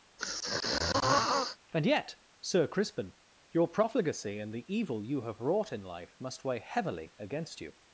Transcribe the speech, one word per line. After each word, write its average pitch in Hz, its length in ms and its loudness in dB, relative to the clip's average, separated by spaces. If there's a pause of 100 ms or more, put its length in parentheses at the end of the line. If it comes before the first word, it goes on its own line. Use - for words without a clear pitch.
(1700)
And 160 140 2
yet, - 300 2 (240)
Sir 170 260 4
Crispin, 123 480 -2 (380)
your 165 160 6
profligacy 156 720 0
and 107 140 -6
the 120 180 -6
evil 147 320 -2
you 131 180 -2
have 110 180 -8
wrought 180 320 0
in 107 120 -6
life 87 340 -10
must - 260 -10
weigh 123 160 -2
heavily 104 580 -4
against 143 420 -8
you." 76 140 -12 (200)